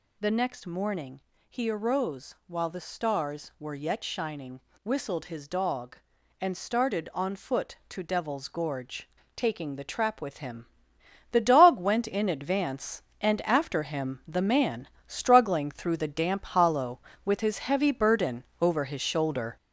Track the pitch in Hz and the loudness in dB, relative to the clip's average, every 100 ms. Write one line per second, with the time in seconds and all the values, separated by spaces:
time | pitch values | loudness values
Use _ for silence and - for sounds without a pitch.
0 | _ _ 208 220 247 - 175 175 208 190 | _ _ -2 0 -2 -4 -8 -4 -4 -4
1 | 131 135 _ _ _ - 226 214 226 277 | -8 -14 _ _ _ -4 -4 -2 0 0
2 | 220 135 - - - 170 165 175 - - | 0 -4 -14 -20 -8 -2 -2 -4 -12 -4
3 | 226 196 147 147 - _ 151 143 151 214 | -2 0 -2 -6 -12 _ -10 -6 -4 -4
4 | - - 156 147 131 127 _ _ 208 269 | -6 -6 -6 -6 -10 -14 _ _ -4 -2
5 | - 170 - 165 143 180 190 135 123 - | -2 -4 -4 -10 -4 -2 0 -2 -6 -18
6 | _ _ _ _ 190 180 - 240 262 190 | _ _ _ _ -6 -6 -2 0 2 0
7 | 160 - 190 196 - 233 - - _ - | -4 -4 -4 -4 -2 -2 -2 -12 _ -12
8 | 165 180 156 139 135 165 165 135 123 - | -2 -2 -2 -8 -6 -4 -2 -4 -8 -14
9 | - _ _ - 233 202 151 139 139 - | -14 _ _ -2 -2 0 -6 -6 -8 -2
10 | 220 - 143 - 135 117 117 _ _ _ | -2 -2 -10 -6 -10 -10 -16 _ _ _
11 | - - _ 233 214 262 349 226 180 226 | -20 -20 _ 0 6 10 10 8 0 0
12 | 226 196 214 143 143 196 160 131 - - | 0 -2 0 -2 -2 -2 0 -4 -8 -14
13 | _ _ 214 214 - 247 330 165 147 147 | _ _ 0 0 2 2 2 -2 -2 -2
14 | 131 131 - 170 190 269 214 117 - - | -4 -6 -4 -2 2 2 2 -2 -12 -20
15 | - - - 247 220 165 147 - 175 165 | -12 -6 8 8 8 0 -2 -4 -2 -2
16 | 151 147 165 196 - 185 170 151 127 123 | -2 0 0 -2 0 4 4 4 -2 -6
17 | - - - 202 214 208 - 269 294 254 | -16 -8 -2 0 0 -2 -2 2 2 2
18 | 214 226 160 120 - _ 175 156 131 139 | 2 4 0 -4 -12 _ 2 2 -2 -4
19 | - 165 156 135 113 - _ | -2 0 0 0 -4 -8 _